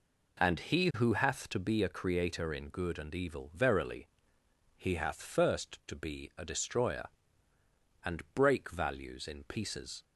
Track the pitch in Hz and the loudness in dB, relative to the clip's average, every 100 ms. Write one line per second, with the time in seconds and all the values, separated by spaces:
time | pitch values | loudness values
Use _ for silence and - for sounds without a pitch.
0 | _ _ _ - 90 85 - 160 180 - | _ _ _ 2 4 4 2 2 4 4
1 | 120 101 135 139 - 107 92 110 92 - | 2 4 2 0 -4 -2 0 2 2 0
2 | 95 87 87 - 82 71 71 - 90 82 | 0 2 0 -2 -2 -4 -6 -4 -2 -4
3 | 76 87 87 73 67 82 127 95 65 60 | -6 -4 -4 -6 -10 2 4 4 2 -6
4 | - _ _ _ _ _ _ _ 92 85 | -12 _ _ _ _ _ _ _ -2 0
5 | 80 - - - 165 85 - - - 73 | -2 -4 -4 2 4 2 -4 -12 -12 -6
6 | 80 71 69 - 87 92 - 123 117 69 | -6 -6 -10 -12 -6 -4 -2 0 0 0
7 | - _ _ _ _ _ _ _ _ _ | -8 _ _ _ _ _ _ _ _ _
8 | 87 85 - - 139 127 - 87 76 67 | -4 -4 -4 4 6 4 -2 -2 -2 -2
9 | 65 64 - 71 - - 101 71 - - | -10 -8 -8 -10 -6 -4 -4 -6 -8 -14
10 | _ | _